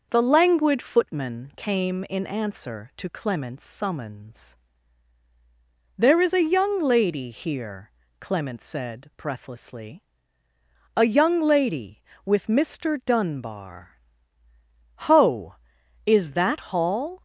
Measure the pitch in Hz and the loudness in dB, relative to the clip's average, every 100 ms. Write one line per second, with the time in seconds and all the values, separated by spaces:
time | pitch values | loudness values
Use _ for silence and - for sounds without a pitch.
0 | _ 233 240 302 359 339 302 277 - - | _ 0 4 4 4 4 2 0 2 0
1 | - 147 127 117 139 - - 190 185 185 | 0 -4 -4 -6 -12 -10 -4 -2 0 -4
2 | 190 190 196 214 214 - 131 110 104 - | -6 -6 -4 -4 -4 -6 -10 -10 -12 -12
3 | 180 - 220 180 127 131 - - 202 160 | -12 -6 -4 -4 -4 -10 -14 -6 -6 -4
4 | 110 104 107 - - - _ _ _ _ | -8 -12 -18 -20 -20 -20 _ _ _ _
5 | _ _ _ _ _ _ _ _ _ - | _ _ _ _ _ _ _ _ _ 2
6 | 240 339 359 370 320 370 403 403 294 240 | 4 6 4 2 2 2 0 0 2 2
7 | 196 147 127 - 165 139 110 98 104 _ | 2 -2 -10 -8 -6 -6 -6 -12 -16 _
8 | _ _ - 185 143 117 - 151 123 113 | _ _ -4 -4 -4 -8 -8 -8 -8 -10
9 | - _ 151 131 - 120 - 120 107 165 | -18 _ -8 -8 -10 -14 -14 -14 -14 -16
10 | _ _ _ _ _ _ _ _ _ - | _ _ _ _ _ _ _ _ _ 2
11 | 233 220 320 349 311 294 262 151 101 - | 4 6 4 4 4 4 4 -2 -8 -16
12 | _ - - 202 - 226 320 - 320 294 | _ -14 0 0 4 2 2 -4 -4 -2
13 | - 240 185 143 117 104 95 90 90 _ | 0 0 0 -4 -8 -10 -14 -16 -18 _
14 | _ _ _ _ _ _ _ _ _ _ | _ _ _ _ _ _ _ _ _ _
15 | - 311 202 117 82 - _ _ _ _ | 4 6 6 2 -10 -18 _ _ _ _
16 | - 214 160 151 185 277 - 180 170 208 | 2 2 2 -2 -2 -2 -4 -2 0 -2
17 | 302 370 | -6 -8